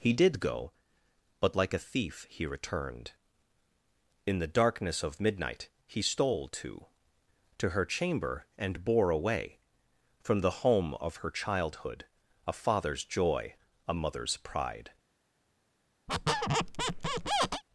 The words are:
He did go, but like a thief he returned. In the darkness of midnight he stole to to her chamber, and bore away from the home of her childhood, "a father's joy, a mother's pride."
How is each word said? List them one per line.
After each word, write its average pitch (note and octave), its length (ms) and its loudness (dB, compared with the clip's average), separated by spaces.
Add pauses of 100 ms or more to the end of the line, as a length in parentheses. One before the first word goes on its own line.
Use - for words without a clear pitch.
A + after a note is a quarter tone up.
He A#2+ 120 4
did D3+ 260 6
go, A#1 320 -2 (680)
but G2 160 4
like F#2+ 180 4
a F2+ 100 -2
thief - 460 -4
he - 160 -4
returned. C2+ 640 -6 (1160)
In G2 120 2
the D#2+ 160 -2
darkness A2+ 480 2
of D2+ 160 -6
midnight F#2+ 520 -2 (180)
he G#2+ 140 -4
stole A2 480 0
to G#1 360 -10 (720)
to G2+ 120 2
her F#2 140 2
chamber, G#2+ 640 -2 (100)
and F2+ 280 -4
bore A2+ 260 6
away D#2+ 480 0 (600)
from G#2+ 200 2
the F2+ 220 2
home F#2+ 380 4
of E2 160 -4
her - 160 -6
childhood, - 720 -4 (420)
"a F#2 60 -2
father's F#2 520 0
joy, D2+ 520 0 (320)
a F2 60 0
mother's D2 420 -2
pride." A#1+ 560 -6 (2750)